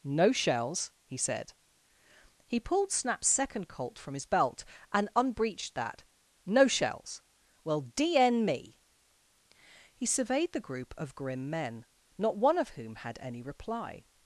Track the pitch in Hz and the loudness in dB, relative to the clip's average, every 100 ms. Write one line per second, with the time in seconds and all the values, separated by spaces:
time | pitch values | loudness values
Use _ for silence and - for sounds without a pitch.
0 | 143 147 196 262 - 123 120 180 - _ | -2 4 4 4 2 0 0 -4 -8 _
1 | _ 131 - 110 - _ _ _ _ _ | _ -4 -2 -4 -6 _ _ _ _ _
2 | _ - - _ _ 233 - 370 392 - | _ -20 -20 _ _ -4 0 0 0 -2
3 | 247 190 - - 269 226 180 - 123 - | -2 0 0 2 0 -4 -10 -8 -8 -8
4 | - 139 - 190 135 - - - - 202 | -10 -10 0 4 4 0 -16 -20 -2 0
5 | 208 254 262 220 226 180 - - 113 - | 2 2 2 0 -2 -2 -8 -6 -6 -8
6 | - _ _ _ - 233 269 - 120 - | -20 _ _ _ 0 6 6 4 0 -4
7 | - - _ _ _ _ 156 151 127 - | -12 -16 _ _ _ _ -2 -2 -2 -2
8 | 320 302 247 233 208 131 - - _ _ | 4 6 6 6 2 0 -4 -20 _ _
9 | _ _ _ _ _ _ - - - _ | _ _ _ _ _ _ -20 -20 -20 _
10 | 240 - 247 262 349 311 - 127 127 - | -2 0 0 0 0 -4 -6 -8 -8 -8
11 | 147 - 135 131 135 165 131 117 - _ | -10 -6 -6 -6 -4 -4 -4 -8 -16 _
12 | _ - 214 208 262 349 285 - 113 110 | _ -2 -2 4 2 4 -2 -6 -12 -10
13 | 117 113 131 120 123 - - 233 143 - | -10 -8 -10 -10 -12 -12 -8 -8 -8 -12
14 | _ _ | _ _